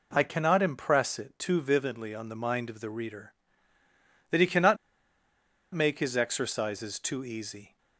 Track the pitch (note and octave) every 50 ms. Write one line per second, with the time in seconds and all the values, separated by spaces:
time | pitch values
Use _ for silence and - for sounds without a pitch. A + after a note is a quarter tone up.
0 | _ _ - C#3+ D3 - - E3 D#3 D#3+ F3+ F#3+ G3 F3 C3+ - - - D3+ C3+
1 | B2 - - - G#2+ - - _ - - F3+ E3+ C#3 C3+ C#3+ C#3+ C3 C3+ A#2 A2+
2 | A2+ G#2+ G#2+ G#2+ A2+ A2 A2+ A2+ A#2 A#2 B2 B2 A#2+ A#2 A2 G#2+ G#2+ A2 G#2+ A#2
3 | A#2 A2 G#2+ G2+ G2+ - _ _ _ _ _ _ _ _ _ _ _ _ _ _
4 | _ _ _ _ _ _ - E3 F3+ F3 - F3+ F3 G3 A3 - _ _ _ _
5 | _ _ _ _ _ _ _ _ _ _ _ _ _ _ - E3 D#3 D3+ D3 -
6 | D3+ C3 B2 B2+ A#2+ - - - C3 A2+ - - A2 G#2+ G#2 - A2+ G#2+ G2 -
7 | - - C#3+ C3 C3+ B2 A2+ A2 G#2+ G#2 - G#2 G#2 - _ _ _ _ _